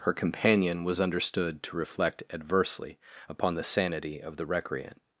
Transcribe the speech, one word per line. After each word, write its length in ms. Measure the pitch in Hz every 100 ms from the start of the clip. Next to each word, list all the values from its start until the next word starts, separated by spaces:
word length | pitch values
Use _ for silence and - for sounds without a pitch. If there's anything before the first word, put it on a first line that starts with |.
Her 120 | -
companion 680 | 90 87 - 110 104 90 87
was 180 | 87 87
understood 600 | 92 87 - - 85 76
to 120 | -
reflect 480 | 85 80 - 82 - -
adversely 680 | 85 76 95 90 - - - - - -
upon 280 | 76 92
the 80 | 82
sanity 560 | 80 - 92 80 76 73
of 180 | 82 76
the 80 |
recreant. 560 | 78 87 - 67 64 - _ _